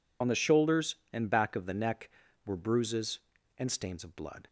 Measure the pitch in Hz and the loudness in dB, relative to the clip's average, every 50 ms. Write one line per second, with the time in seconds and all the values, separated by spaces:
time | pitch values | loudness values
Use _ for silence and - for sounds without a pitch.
0 | _ _ _ _ 127 123 117 - - - 156 156 156 156 160 160 151 - - _ | _ _ _ _ 0 0 0 0 4 6 6 6 6 4 2 0 0 -4 -8 _
1 | _ _ - 113 117 101 107 110 107 - - 107 90 92 92 104 110 113 110 - | _ _ -6 -4 0 4 4 4 4 2 -2 -6 -4 -2 -2 0 0 0 -2 -4
2 | - - _ - _ _ _ _ _ 104 98 87 85 110 117 120 117 107 113 113 | -10 -20 _ -20 _ _ _ _ _ -6 -6 -4 0 0 2 2 2 0 -2 -4
3 | 110 - - - _ _ _ _ _ _ _ - 127 127 - - - 92 90 82 | -4 -6 -10 -12 _ _ _ _ _ _ _ -6 -6 -4 -4 -4 -6 -8 -8 -10
4 | - 85 - - 78 73 - - - _ | -14 -16 -12 -12 -12 -12 -12 -16 -20 _